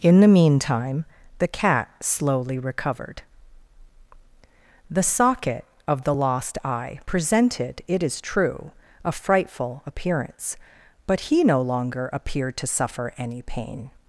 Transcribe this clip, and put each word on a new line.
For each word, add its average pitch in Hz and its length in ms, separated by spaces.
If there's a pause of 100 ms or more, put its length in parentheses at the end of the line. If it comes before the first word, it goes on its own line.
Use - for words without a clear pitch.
In 175 180
the 202 80
meantime 143 760 (320)
the 175 100
cat 165 420 (120)
slowly 131 560
recovered. - 640 (1700)
The 180 140
socket 240 640 (220)
of 139 180
the 147 100
lost 131 500
eye 123 400
presented, 185 840
it 175 160
is 151 200
true, - 500 (320)
a 175 80
frightful 143 760
appearance, - 680 (500)
but 190 140
he 330 240
no 147 160
longer 123 540
appeared 131 420
to - 100
suffer 120 520
any 123 240
pain. 120 480 (180)